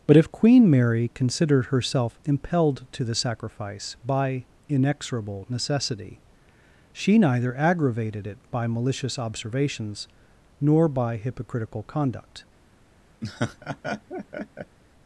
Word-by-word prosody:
But 150 0 +10
if 160 - +6
queen 235 -1 +8
Mary 120 -4 +4
considered 135 +1 +2
herself 125 -4 -1
impelled 145 -2 0
to - - -4
the 115 -2 -4
sacrifice 105 -3 -5
by 130 -1 -2 0.2
inexorable 130 -8 -2
necessity, 125 +2 -4 0.7
she 200 +3 +3
neither 125 - +3
aggravated 120 - 0
it 100 -2 -11
by 120 -3 -3
malicious 120 +2 -3
observations 115 -1 -5 0.5
nor 155 +3 +5
by 120 -4 -2
hypocritical 115 -2 -8
conduct. 135 -3 -5
125 Hz, 95 wpm, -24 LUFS, 115-145 Hz, 0.7 s, But